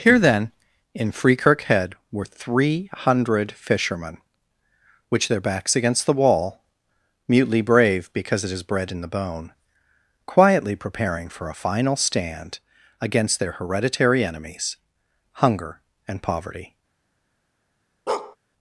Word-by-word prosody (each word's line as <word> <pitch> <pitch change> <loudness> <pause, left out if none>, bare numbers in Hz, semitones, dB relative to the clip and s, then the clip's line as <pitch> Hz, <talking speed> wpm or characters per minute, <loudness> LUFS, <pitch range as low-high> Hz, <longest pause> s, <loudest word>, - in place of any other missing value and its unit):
Here, 235 +2 +8
then, 115 - +4 0.4
in 110 -2 -3
Freekirk 140 +5 +4
Head 90 -2 +1 0.2
were 100 -4 -6
three 150 - -1
hundred 115 -5 +1
fishermen 85 0 -3 0.9
which - - +1
their - - 0
backs 95 +3 0
against 120 -2 +1
the 155 - +5
wall 135 -2 +2 0.6
mutely 120 -2 +4
brave 105 -6 +4
because 100 +2 -3
it 100 - -5
is 95 -1 -7
bred 95 0 -4
in 90 -2 -8
the 85 - -9
bone 85 -3 -7 0.7
quietly 185 - +5
preparing 85 -3 -5
for 90 -2 -11
a - - -10
final 125 - -1
stand 85 - -2 0.4
against - - +1
their - - -4
hereditary 120 +7 +1
enemies, 80 -1 -6 0.6
hunger - - -1 0.3
and - - -9
poverty. - - -7
105 Hz, 120 wpm, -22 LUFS, 90-130 Hz, 0.9 s, Here